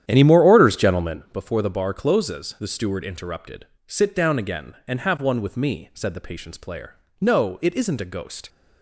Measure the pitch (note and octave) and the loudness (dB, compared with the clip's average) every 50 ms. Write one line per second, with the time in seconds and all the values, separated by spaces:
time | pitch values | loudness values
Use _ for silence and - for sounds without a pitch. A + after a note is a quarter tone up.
0 | _ - G#2+ C3 C#3 D3+ D#3+ F3 D#3 F3+ G#3+ A#3 E3 A2 G2 - - G2 F2+ F2+ | _ 2 4 6 8 8 8 8 8 8 8 8 8 6 4 4 2 2 2 2
1 | E2+ E2+ D#2+ D2+ - _ - G2 - - A#2 A2 G#2 G2+ F2+ G2+ F#2 G2 G2 - | -2 -4 -6 -10 -12 _ -12 -12 -8 -4 -4 -2 -2 -2 -4 -4 -6 -6 -6 -4
2 | - C#3+ F3+ A3 F#3 A#2 E2+ C#2+ - - - _ G#2+ F#2+ - - A#2 G2+ G2 F#2+ | -2 0 0 0 -2 -4 -10 -10 -12 -16 -14 _ -12 -12 -8 -6 -6 -4 -4 -6
3 | - G2 F2+ - F2 F2 E2+ E2 - - - - - _ _ _ _ _ - - | -8 -10 -12 -10 -10 -10 -10 -12 -12 -16 -18 -18 -20 _ _ _ _ _ -2 -2
4 | G#3 G3+ G3+ F#3 E3+ D#3+ D3+ B2+ G2+ F#2 F2 D#2+ C2+ - - _ _ - B2+ B2+ | -2 -2 0 -2 0 0 0 -2 -4 -6 -8 -8 -10 -14 -20 _ _ -8 -8 -6
5 | - G3 F3+ - C3+ C3+ B2 A#2 G2+ F#2+ - A#2+ C3+ D3 G#2 D2+ - _ _ - | -4 -4 -4 -2 -2 -2 -2 -2 -4 -6 -4 -4 -4 -4 -4 -6 -10 _ _ -8
6 | - G2+ E2 F2+ - - F2+ E2 - E2 D#2+ - - - F2 D2 - - _ _ | -8 -8 -8 -8 -12 -12 -14 -14 -14 -16 -18 -16 -14 -12 -12 -12 -14 -16 _ _
7 | _ _ _ _ F#3 A#3 A#3 D#3+ A2+ F#2+ F#2 - - F3 - B3+ A#3+ G3+ D3 A2 | _ _ _ _ -2 0 2 2 0 -2 -4 -4 -4 -4 -2 -2 -4 -4 -4 -6
8 | F#2+ F2 F#2 F2+ - - - - - - _ _ _ _ _ _ | -8 -10 -10 -12 -12 -12 -16 -18 -18 -20 _ _ _ _ _ _